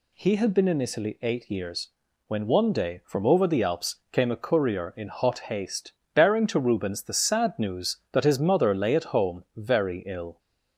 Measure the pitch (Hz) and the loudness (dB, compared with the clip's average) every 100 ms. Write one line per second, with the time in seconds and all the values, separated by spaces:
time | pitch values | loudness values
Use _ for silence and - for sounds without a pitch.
0 | _ _ 180 202 226 190 190 156 123 - | _ _ 0 2 2 4 2 0 -2 -4
1 | 107 - 120 120 - 98 87 87 - _ | -6 -4 -4 -4 -4 -6 -6 -8 -12 _
2 | _ _ _ 107 107 165 226 135 87 90 | _ _ _ -4 2 2 2 0 -2 -6
3 | _ 101 107 180 190 151 95 87 - - | _ -2 2 4 4 2 0 -2 -6 -10
4 | _ - 123 113 - 165 135 95 87 107 | _ -2 0 -2 0 0 2 -2 -6 -8
5 | 101 - 123 117 - 104 92 - - _ | -12 0 0 0 -6 -6 -6 -10 -12 _
6 | _ - 175 220 220 160 123 113 101 101 | _ 4 4 4 2 2 2 0 -2 -6
7 | - - - 214 233 - 104 90 90 - | -6 -2 0 0 -2 -2 -4 -4 -8 -8
8 | _ 135 143 131 160 190 117 98 104 156 | _ 2 2 2 2 4 2 2 0 0
9 | - 123 95 90 _ - 107 120 95 90 | 0 0 0 -4 _ -14 0 0 0 -4
10 | 95 92 85 - _ _ _ | -8 -8 -8 -14 _ _ _